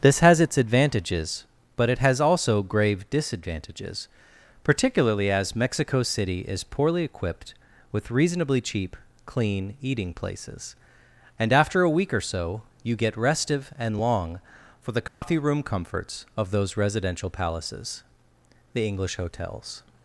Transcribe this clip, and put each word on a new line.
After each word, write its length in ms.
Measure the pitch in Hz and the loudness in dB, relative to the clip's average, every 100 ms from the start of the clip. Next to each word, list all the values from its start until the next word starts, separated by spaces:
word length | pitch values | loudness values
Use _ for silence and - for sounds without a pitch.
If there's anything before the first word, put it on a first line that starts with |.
This 200 | 139 - | 6 8
has 200 | 170 165 | 8 8
its 160 | 160 - | 4 2
advantages, 840 | 113 123 143 110 85 87 78 - - _ _ - | 2 4 4 0 -2 -4 -4 -8 -14 _ _ 0
but 100 | 120 | 0
it 120 | 123 | 4
has 200 | 135 127 | 2 4
also 440 | 151 175 - 104 | 4 4 4 2
grave 420 | 95 107 104 98 101 | 2 2 2 0 -2
disadvantages, 960 | 143 151 87 85 80 - - - - - _ - - - - | -4 -4 -8 -6 -8 -10 -12 -12 -12 -14 _ -20 -20 -20 -4
particularly 680 | - 147 262 214 123 104 101 | 0 2 2 4 2 4 2
as 260 | 98 95 | 2 0
Mexico 460 | 113 123 - 151 131 | -2 -2 -2 0 0
City 380 | 120 - 95 90 - | 0 -2 -2 -2 -4
is 160 | 95 | -6
poorly 400 | - - 151 175 | -6 -2 0 0
equipped 500 | 156 - 90 - - - _ - _ | -4 -6 -6 -6 -14 -20 _ -20 _
with 180 | 107 - | -6 -2
reasonably 520 | 120 170 175 147 131 | 2 2 2 0 0
cheap, 340 | - 104 92 - - _ - | 0 -4 -6 -10 -20 _ -8
clean, 480 | - 110 98 95 123 | -2 0 -2 -4 -8
eating 320 | 131 120 90 | -6 -4 -4
places; 600 | 85 95 95 - - - - - - _ - - - | -6 -8 -8 -14 -14 -16 -18 -20 -20 _ -20 -20 -4
and 140 | 113 | 4
after 300 | 131 156 185 | 4 4 4
a 80 | 175 | 4
week 240 | 156 202 | 2 0
or 80 | 107 | -2
so 400 | - 92 85 107 - _ | -2 -4 -4 -6 -12 _
you 140 | 113 113 | -4 0
get 220 | 110 110 | 0 2
restive 540 | 120 156 - 143 135 - | 0 0 -2 -4 -4 -6
and 240 | 113 107 | -4 0
long 400 | 113 110 82 87 - - - _ | 2 0 -2 -8 -16 -20 -20 _
for 80 | - | -4
the 100 | 117 | -4
coffee 360 | - _ - 170 | -6 _ -2 0
room 260 | 147 147 | 2 -2
comforts 640 | - 95 87 87 92 - - - | -2 -4 -4 -8 -8 -14 -10 -6
of 140 | 95 | -2
those 260 | 101 98 - | 0 0 0
residential 540 | 101 107 92 87 92 | 0 0 -4 -4 -8
palaces, 720 | - 85 82 - - - - _ _ _ _ _ _ _ | -4 -4 -4 -8 -12 -12 -14 _ _ _ _ _ _ _
the 120 | 123 110 | -4 -2
English 300 | 98 92 - | -2 -4 -4
hotels. 680 | 87 - 85 - - - _ _ | -8 -6 -10 -10 -14 -16 _ _